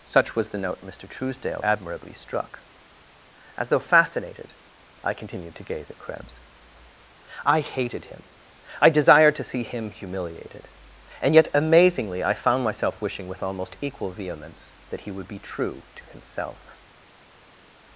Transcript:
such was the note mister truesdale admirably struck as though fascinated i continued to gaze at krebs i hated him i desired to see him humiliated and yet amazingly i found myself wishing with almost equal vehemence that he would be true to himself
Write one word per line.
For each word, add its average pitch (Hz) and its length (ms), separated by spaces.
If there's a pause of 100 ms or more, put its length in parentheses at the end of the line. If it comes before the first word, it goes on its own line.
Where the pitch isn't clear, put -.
such - 320
was 110 140
the - 80
note 95 240
mister 98 260
truesdale 110 560
admirably 98 520
struck - 500 (920)
as 123 120
though 143 100
fascinated 127 760 (480)
i 101 100
continued 90 440
to - 60
gaze 78 280
at - 80
krebs - 420 (1040)
i 151 160
hated 120 440
him - 180 (580)
i 151 80
desired 151 460
to 135 80
see 123 200
him 110 280
humiliated 90 760 (520)
and 143 140
yet 156 180
amazingly 151 680
i 92 100
found 127 300
myself 107 380
wishing 98 260
with 92 160
almost 95 380
equal 120 300
vehemence 87 600 (160)
that - 120
he 104 100
would 95 160
be 101 120
true 80 440 (120)
to - 120
himself - 680 (1200)